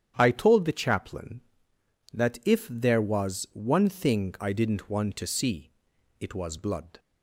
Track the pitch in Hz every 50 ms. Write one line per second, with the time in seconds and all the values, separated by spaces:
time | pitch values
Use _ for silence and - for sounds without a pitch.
0 | _ _ _ - 123 123 123 - - 214 233 220 170 160 143 - - 135 110 92
1 | - - - - - - - 123 _ _ _ _ _ _ _ _ _ _ _ _
2 | _ - - 110 120 120 120 - _ 202 226 214 - - 120 117 120 123 117 113
3 | 107 101 107 101 98 98 92 - - _ _ - 104 117 143 185 208 196 - -
4 | - 143 117 104 98 92 - - 101 101 101 107 113 110 107 95 - - 101 104
5 | 107 101 - - - - - - 139 131 95 73 71 _ _ _ _ _ _ _
6 | _ _ _ _ 104 - - 92 87 82 80 80 - 104 98 80 80 85 - -
7 | _ _ _ _